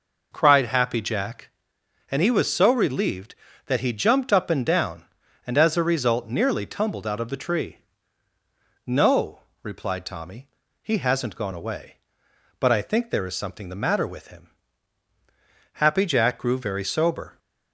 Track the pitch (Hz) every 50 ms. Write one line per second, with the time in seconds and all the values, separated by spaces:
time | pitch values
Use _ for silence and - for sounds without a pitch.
0 | _ _ _ _ _ _ - - - 147 143 139 127 110 123 127 123 - - 117
1 | 104 - 113 101 98 107 123 - - _ _ _ _ _ _ _ _ _ _ _
2 | _ _ 139 143 170 233 247 202 143 - - - 185 220 262 247 202 143 123 156
3 | 214 170 98 92 98 - - _ - - - _ _ - 135 113 131 127 113 107
4 | - 208 254 277 254 - 214 185 - - 165 139 120 127 170 180 123 90 85 85
5 | - _ _ _ _ _ _ _ _ - 123 139 156 165 160 175 165 165 170 147
6 | 123 123 117 117 117 - 113 160 240 277 202 113 104 - - - 202 - 135 101
7 | 92 110 104 107 117 113 135 139 - - 175 165 117 85 - _ _ _ _ _
8 | _ _ _ _ _ _ _ _ _ _ _ _ _ _ _ _ _ 123 123 135
9 | 165 240 285 131 - 80 - - _ _ _ _ - 107 98 - - 101 92 92
10 | 92 - 98 85 80 82 98 120 139 _ _ _ _ _ _ _ _ - 220 180
11 | 123 127 131 131 - 110 - - 110 98 90 87 87 110 104 76 71 - - _
12 | _ _ _ _ _ _ _ _ _ _ _ _ - 123 117 107 101 - - 233
13 | 240 - - 110 95 92 - - 104 92 - - 101 87 90 98 113 151 196 202
14 | 165 92 87 78 - - 90 82 82 _ _ _ _ _ _ _ _ _ _ _
15 | _ _ _ _ _ _ _ _ _ _ _ _ _ _ _ - 147 151 151 185
16 | 202 175 139 120 113 123 120 - - 120 127 131 - 104 98 98 98 - - 156
17 | 165 170 160 - 90 - _ _ _ _ _ _ _ _